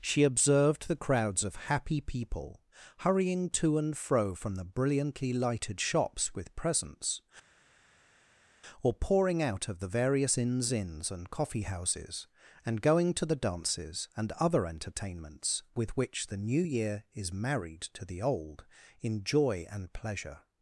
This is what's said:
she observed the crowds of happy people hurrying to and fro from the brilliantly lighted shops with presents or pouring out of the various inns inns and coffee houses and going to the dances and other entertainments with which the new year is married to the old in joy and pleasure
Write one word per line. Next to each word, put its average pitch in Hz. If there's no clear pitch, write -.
she -
observed 143
the 170
crowds 113
of -
happy 147
people -
hurrying 185
to 151
and 151
fro 107
from 98
the 92
brilliantly 139
lighted 120
shops -
with -
presents -
or 123
pouring 185
out 113
of 92
the 95
various 131
inns 123
inns 90
and 90
coffee 117
houses 90
and 113
going 170
to -
the 156
dances 87
and 110
other 160
entertainments 82
with 113
which -
the 101
new 117
year 110
is 90
married 95
to -
the 90
old 82
in 110
joy 117
and 98
pleasure 95